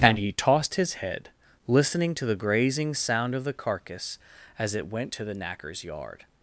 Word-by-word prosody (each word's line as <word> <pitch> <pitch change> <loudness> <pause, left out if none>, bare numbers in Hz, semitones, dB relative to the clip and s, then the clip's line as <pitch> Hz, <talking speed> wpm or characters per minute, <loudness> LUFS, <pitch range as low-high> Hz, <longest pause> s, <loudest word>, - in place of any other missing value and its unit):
And 115 -2 +10
he 100 -1 -1
tossed 140 +7 +4
his 185 -3 +1
head, - - -6 0.4
listening 155 +7 +4
to 135 - -3
the 110 -2 +1
grazing 130 +10 +2
sound 120 -1 +1
of 130 - -3
the 145 0 -3
carcass - - -5 0.4
as 110 -2 -1
it 105 - -4
went 115 +4 -5
to 110 - -5
the 105 -1 -6
knacker's 90 -2 -8
yard. - - -11
120 Hz, 185 wpm, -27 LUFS, 105-145 Hz, 0.4 s, And